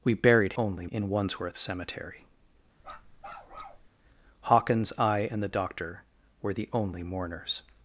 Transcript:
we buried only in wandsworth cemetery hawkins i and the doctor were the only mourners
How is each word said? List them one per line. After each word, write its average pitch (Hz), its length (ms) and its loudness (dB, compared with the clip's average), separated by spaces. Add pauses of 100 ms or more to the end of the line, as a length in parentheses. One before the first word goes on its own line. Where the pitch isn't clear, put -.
we 123 120 4
buried 113 420 6
only 92 320 -2
in 101 200 -4
wandsworth 95 480 -2
cemetery - 720 -6 (2250)
hawkins 113 580 4
i 107 320 2
and 107 120 -2
the 98 60 -2
doctor 90 540 -4 (380)
were 101 120 -2
the 104 200 -6
only 92 300 -2
mourners 87 580 -4 (240)